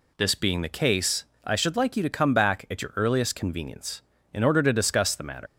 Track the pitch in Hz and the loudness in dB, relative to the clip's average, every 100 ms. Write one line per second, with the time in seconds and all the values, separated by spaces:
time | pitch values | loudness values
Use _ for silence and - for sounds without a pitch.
0 | _ - 98 - 101 87 82 - 143 92 | _ -2 -2 0 0 0 -4 0 2 2
1 | 87 - - _ - 107 175 202 262 226 | 0 -4 -8 _ -4 -2 0 0 -2 -2
2 | 156 - 147 117 101 95 - 98 - - | -4 0 2 4 2 0 -6 -8 -6 0
3 | 110 127 120 - 95 82 71 - - - | 0 2 -2 -2 -4 -4 -8 -10 -12 -12
4 | _ _ _ - 120 156 139 113 - 110 | _ _ _ 0 2 4 4 2 2 2
5 | 98 - 73 64 - | 0 -2 -10 -12 -14